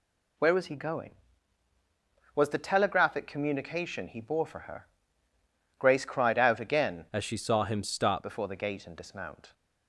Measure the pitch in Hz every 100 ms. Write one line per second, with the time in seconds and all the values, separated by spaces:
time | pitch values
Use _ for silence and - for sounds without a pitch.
0 | _ _ _ _ 156 185 180 143 156 156
1 | - - _ _ _ _ _ _ _ _
2 | _ _ _ - 147 147 - 196 202 185
3 | 160 147 - 147 147 139 - 165 175 -
4 | 87 117 110 160 156 - - 76 - _
5 | _ _ _ _ _ _ _ _ 131 131
6 | - - 120 113 123 113 110 151 123 85
7 | 78 107 - 107 - 110 101 107 95 -
8 | 110 95 104 - 101 95 104 98 - 82
9 | 87 101 85 - - _ _ _